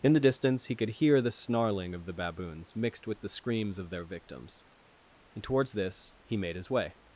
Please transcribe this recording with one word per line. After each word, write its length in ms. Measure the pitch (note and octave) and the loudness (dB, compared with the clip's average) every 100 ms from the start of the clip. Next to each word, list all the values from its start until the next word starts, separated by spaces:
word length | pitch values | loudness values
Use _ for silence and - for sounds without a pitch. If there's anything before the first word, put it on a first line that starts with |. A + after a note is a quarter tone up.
In 100 | C#3+ | 6
the 60 | D#3 | 8
distance 460 | C3+ - C3+ C3 | 6 4 2 2
he 100 | - | -2
could 260 | A#2+ G#2+ - | -2 -2 2
hear 200 | D#3 C#3 | 6 6
the 100 | A#2+ | 4
snarling 600 | - - A#2 A2+ G2 F2+ | -2 0 2 4 0 -2
of 120 | F2+ | -6
the 80 | F2 | -8
baboons 640 | F2 F2 E2+ F2 D#2+ D#2+ | -4 -6 -4 -8 -10 -10
mixed 300 | A2 A#2 - | -4 -4 -4
with 160 | - G#2+ | -8 -6
the 80 | G2+ | -6
screams 480 | - B2+ A2+ G#2 F#2+ | -6 -2 -2 -2 -4
of 140 | F2 | -6
their 120 | F2 | -8
victims, 600 | F2 E2+ - C2+ B1 - - _ _ _ _ _ _ | -8 -12 -12 -16 -14 -16 -18 _ _ _ _ _ _
and 80 | - | -12
towards 300 | - C3 B2 | 0 0 2
this 400 | G#2 F#2 - - - | -2 -4 -6 -16 -18
he 100 | - | -4
made 200 | A2 F2 | -2 -2
his 160 | F2 F2+ | -6 -2
way. 240 | B2+ E2 - - | -2 -2 -10 -20